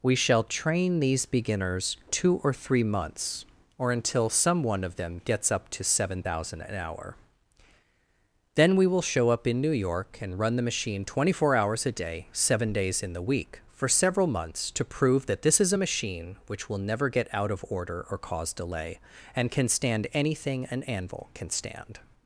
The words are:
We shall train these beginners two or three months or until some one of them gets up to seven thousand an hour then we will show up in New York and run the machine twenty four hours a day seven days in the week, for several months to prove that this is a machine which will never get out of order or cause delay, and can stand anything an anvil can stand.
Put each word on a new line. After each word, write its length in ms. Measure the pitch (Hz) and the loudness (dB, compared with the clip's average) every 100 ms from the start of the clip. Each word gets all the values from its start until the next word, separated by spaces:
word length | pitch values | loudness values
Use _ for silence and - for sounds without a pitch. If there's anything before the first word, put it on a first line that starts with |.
We 120 | 131 | 2
shall 280 | 127 - 117 | 2 4 4
train 560 | 113 - 156 170 185 175 | 2 -4 -2 0 2 2
these 280 | 135 131 - | 2 2 0
beginners 680 | 127 113 104 95 92 - - - | 0 0 -2 0 -2 -4 -6 -6
two 320 | - 180 175 | 0 2 2
or 100 | 151 | 0
three 300 | 127 - 127 | -4 0 2
months 640 | 110 104 78 - - - - _ _ - | 2 0 -4 -6 -6 -8 -12 _ _ -6
or 140 | 127 | -2
until 380 | 120 - 127 113 | -2 0 0 2
some 340 | - 170 175 | 2 2 2
one 200 | 123 98 | 0 -2
of 120 | 92 | -4
them 260 | - 85 87 | -6 -8 -6
gets 260 | - 107 - | -4 0 0
up 180 | 101 - | -2 -4
to 140 | - | -6
seven 400 | 98 - 95 92 | 0 0 0 -2
thousand 400 | 92 80 80 80 | -4 -4 -6 -10
an 140 | - | -8
hour 420 | 101 82 80 - - _ _ _ _ _ _ _ _ _ _ _ _ _ | -8 -8 -8 -12 -16 _ _ _ _ _ _ _ _ _ _ _ _ _
then 200 | - 165 | 6 6
we 120 | 190 185 | 8 6
will 160 | 180 | 4
show 260 | - 135 117 | 2 2 4
up 180 | 117 123 | 4 2
in 140 | 120 | 0
New 100 | 151 | 0
York 460 | 143 92 87 104 - | 0 0 -2 -6 -10
and 180 | 101 90 | -8 -2
run 160 | 110 | 0
the 60 | 120 | 2
machine 440 | 120 - - 101 | 0 -2 -4 -4
twenty 280 | 98 - 160 | -4 0 0
four 200 | 180 147 | 2 4
hours 320 | 127 104 113 | 4 4 0
a 60 | 131 | -2
day 360 | 107 85 82 - | -4 -6 -6 -8
seven 420 | - - 110 113 | -2 2 2 2
days 300 | 104 95 90 | 0 0 -2
in 100 | 95 | -4
the 80 | 87 | -6
week, 400 | 92 135 - - - | -2 -2 -2 -16 -20
for 160 | - 131 | -4 0
several 400 | - 185 185 180 | 4 4 4 2
months 440 | 98 82 - - | 0 -4 -6 -8
to 120 | - | -4
prove 440 | 135 - 131 135 - | -6 2 4 4 2
that 160 | 98 | 0
this 180 | 156 - | 2 4
is 100 | 185 | 4
a 60 | |
machine 600 | 196 185 - 104 85 85 95 - | 2 0 -2 -4 -6 -10 -14 -10
which 220 | 104 - | -10 -4
will 100 | 101 | -2
never 320 | 101 113 139 | -2 0 2
get 180 | 123 113 | 0 0
out 180 | 104 104 | -2 0
of 140 | 98 - | -2 -4
order 380 | 95 87 87 - | -6 -4 -8 -6
or 80 | 95 | -8
cause 380 | - 82 82 | -4 -4 -4
delay, 440 | - 87 82 80 - - - - | -6 -6 -6 -6 -10 -16 -20 -8
and 160 | - 123 | -2 0
can 180 | - 123 | 2 2
stand 380 | - 127 110 104 | 2 0 0 0
anything 520 | 147 147 156 147 131 131 | 0 0 0 -4 -4 -4
an 160 | 123 | -6
anvil 440 | 135 104 90 - - | -4 -6 -6 -10 -12
can 160 | - 85 | -12 -6
stand. 480 | - - - - - - _ | -6 -6 -12 -16 -18 -20 _